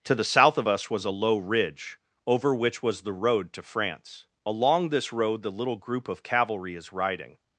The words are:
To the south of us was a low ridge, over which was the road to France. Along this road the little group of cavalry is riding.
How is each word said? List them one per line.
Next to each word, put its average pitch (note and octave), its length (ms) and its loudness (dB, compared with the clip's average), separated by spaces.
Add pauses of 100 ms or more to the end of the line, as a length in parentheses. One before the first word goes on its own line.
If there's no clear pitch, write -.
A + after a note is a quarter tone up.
To - 100 2
the A#2+ 80 -2
south C#3+ 340 6
of A#2 100 0
us G2+ 240 0
was G2+ 140 -2
a G#2 60 -2
low G#2+ 280 2
ridge, F#2+ 600 -2 (280)
over B2+ 300 2
which A#2 260 -2
was A2 200 0
the G2+ 100 -6
road G2 420 0
to - 80 -12
France. - 640 -6 (200)
Along C#3 440 2
this C#3+ 220 -2
road A2 300 0
the G#2 100 -6
little A#2 240 -6
group B2 320 -6
of F#2+ 160 -8
cavalry G#2+ 500 -2
is E2+ 200 -14
riding. F#2 420 -4 (220)